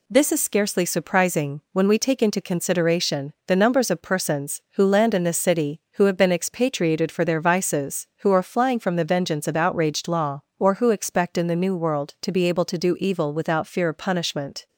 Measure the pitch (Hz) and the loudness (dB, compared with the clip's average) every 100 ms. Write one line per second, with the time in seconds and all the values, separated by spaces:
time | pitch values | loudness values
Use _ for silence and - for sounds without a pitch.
0 | _ 214 302 311 - 202 202 - 175 175 | _ 2 2 -2 0 0 0 -2 -2 -4
1 | - 190 185 170 143 143 _ 190 196 214 | 0 0 2 0 -4 -8 _ 0 2 2
2 | - 269 214 196 - 175 - 180 165 170 | 2 2 0 0 -4 -4 0 2 2 0
3 | - 147 139 _ - 185 220 262 247 175 | -2 -4 -6 _ 0 4 4 4 0 -2
4 | - 185 - 147 143 - _ - 196 196 | -2 -4 -2 -4 -4 -10 _ 0 4 4
5 | 233 196 175 165 - 165 147 156 _ - | 4 2 0 0 0 0 -2 -6 _ 2
6 | 196 190 190 175 - - 254 - 170 160 | 2 4 2 2 -4 -2 -2 0 0 0
7 | 160 - 170 160 170 180 - 151 139 - | -2 0 -2 0 2 0 0 -4 -4 -8
8 | - _ 202 185 180 233 254 240 196 175 | -12 _ 2 2 0 -2 0 0 -2 -2
9 | 156 180 180 151 160 156 175 - 156 147 | 0 0 0 -2 -2 -2 0 0 -2 -2
10 | - 170 151 139 _ _ 196 190 240 202 | -4 -2 -2 -6 _ _ 0 2 0 0
11 | - 185 175 180 170 170 190 180 160 147 | -2 -2 -2 -2 0 0 0 -2 -2 -2
12 | 147 _ - 180 175 175 170 165 180 - | -4 _ -4 0 0 0 -2 -2 -2 0
13 | 196 180 147 151 160 160 - - 170 147 | -2 -2 -2 -2 -2 -2 -2 -2 -2 -2
14 | - 180 165 147 139 - - | -4 -2 -4 -6 -10 -14 -18